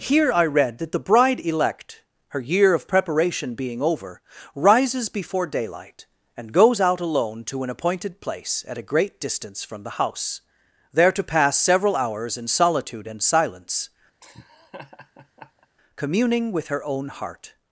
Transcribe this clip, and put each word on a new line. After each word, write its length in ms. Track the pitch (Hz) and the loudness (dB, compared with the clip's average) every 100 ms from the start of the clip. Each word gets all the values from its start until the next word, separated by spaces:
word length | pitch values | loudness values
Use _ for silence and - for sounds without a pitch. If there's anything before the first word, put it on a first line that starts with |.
Here 320 | - 294 302 | 2 2 4
I 140 | 180 165 | 4 4
read 320 | 143 127 113 | 4 2 -2
that 120 | 165 | -6
the 140 | - | -6
bride 340 | 131 226 262 240 | 4 6 6 0
elect, 600 | 170 160 127 - - - _ _ _ | -2 0 0 -2 -18 -20 _ _ _
her 100 | 139 | -8
year 340 | 123 185 196 | -2 4 4
of 140 | 170 - | 4 2
preparation 640 | 185 185 151 175 - 135 | 0 2 0 0 -2 -6
being 300 | 117 127 120 | -4 -6 -2
over, 360 | 147 156 95 90 _ - - | -2 -2 -6 -16 _ -20 -16
rises 540 | 143 175 233 269 262 226 | 4 6 6 4 -4 -4
before 360 | 208 180 185 | -6 -4 -4
daylight, 640 | 165 135 110 85 98 - - _ _ | -2 -4 -6 -8 -14 -20 -20 _ _
and 160 | - 110 | -16 -2
goes 300 | 147 226 208 | 6 6 6
out 180 | 185 180 | 0 0
alone 440 | 170 147 113 110 | -2 -2 -2 -6
to 180 | 113 135 | -10 -8
an 80 | 127 | -8
appointed 500 | 120 170 180 196 175 | -4 -4 -2 -8 -8
place 460 | 135 90 - - - | -10 -8 -8 -8 -8
at 120 | 117 | -12
a 100 | 101 | -2
great 300 | 147 196 _ | 0 0 _
distance 440 | 139 - 104 98 | -8 -6 -8 -14
from 200 | - 107 | -12 -12
the 180 | 107 - | -12 -2
house, 400 | 123 - - - _ _ _ _ _ | -4 -2 -8 -8 _ _ _ _ _
there 200 | 143 175 | 4 4
to 100 | 180 | 2
pass 340 | 185 160 143 | 0 2 2
several 400 | - - 180 202 | 2 2 2 2
hours 400 | 156 120 107 117 | 0 -2 -4 -6
in 120 | 120 117 | -8 -6
solitude 580 | - 175 156 - 113 | 2 2 2 -4 -12
and 160 | 107 107 | -12 -4
silence, 680 | - 160 147 92 90 - - _ _ _ - - - _ _ - 143 - - - - _ - _ _ _ _ - | 0 2 0 -6 -10 -8 -8 _ _ _ -20 -20 -20 _ _ -20 -18 -20 -20 -20 -20 _ -20 _ _ _ _ -10
communing 560 | 143 185 240 233 233 | -2 0 2 0 -2
with 160 | 180 - | -4 -4
her 120 | 147 151 | -6 -4
own 240 | 135 139 | -6 -6
heart. 420 | - 87 87 - _ _ | -8 -10 -10 -20 _ _